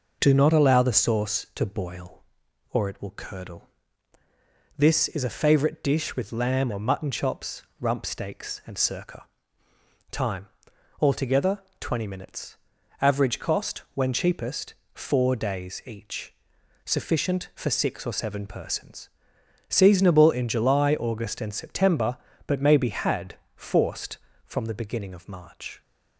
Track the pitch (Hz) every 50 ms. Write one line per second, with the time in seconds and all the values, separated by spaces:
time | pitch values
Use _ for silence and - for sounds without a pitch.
0 | _ _ _ _ - 147 135 139 139 156 165 151 147 135 131 127 123 127 110 -
1 | - - 110 107 104 - - - - _ _ - 113 98 - 104 92 87 87 90
2 | 90 90 - - _ _ _ _ _ _ _ _ _ _ - 120 104 98 95 _
3 | - 95 _ - - - - 92 90 90 85 - - _ _ _ _ _ _ _
4 | _ _ _ _ _ _ _ _ _ _ _ _ _ _ _ - 143 160 160 -
5 | - - - 147 127 123 - - - 151 156 143 135 156 170 _ - 143 143 160
6 | - - - - 110 - 117 113 120 127 131 131 135 123 104 101 107 117 139 -
7 | 156 143 - - - 131 127 - - - - - _ _ _ _ 120 117 120 117
8 | - - - - 104 98 101 _ - - - - _ - 101 - - - 95 92
9 | 98 - - - - _ _ _ _ _ _ _ _ _ _ _ _ _ _ _
10 | _ _ - - 135 113 98 92 98 _ _ _ _ _ _ _ _ _ _ -
11 | 151 143 131 - 135 117 131 135 139 185 202 - _ _ _ _ - - 127 117
12 | 113 101 98 92 95 _ - - - - - _ _ _ _ _ _ _ _ _
13 | 143 139 139 139 139 123 - - - - 160 202 202 - - - - _ _ 139
14 | 131 131 123 - - 180 180 - - 123 147 - - - - _ _ _ _ -
15 | - - 147 131 127 127 131 110 113 104 95 92 92 92 - - _ 131 110 101
16 | _ _ - - - - _ _ _ _ _ _ _ _ _ _ _ - - 147
17 | - - 165 151 - - 180 185 - - _ - - - - - - 131 - -
18 | - 120 107 - - 107 101 101 98 - - 92 82 - - - - - - -
19 | - _ _ _ _ _ _ _ _ _ _ _ _ _ - - 190 202 208 180
20 | 190 180 156 151 151 165 - 123 123 117 - 117 113 127 139 143 147 143 147 -
21 | 120 117 113 110 113 104 - - 117 104 104 - - - _ - 190 196 175 127
22 | 113 113 127 - _ _ _ _ - - 147 135 135 147 156 139 127 117 - -
23 | - 196 127 90 90 95 - _ _ _ _ _ - - - 170 117 82 - -
24 | - - - _ _ _ _ _ _ _ - 127 113 113 110 104 110 104 - 110
25 | 101 95 92 87 - - 98 90 90 85 - _ - - - - _ _ _ _
26 | _ _ _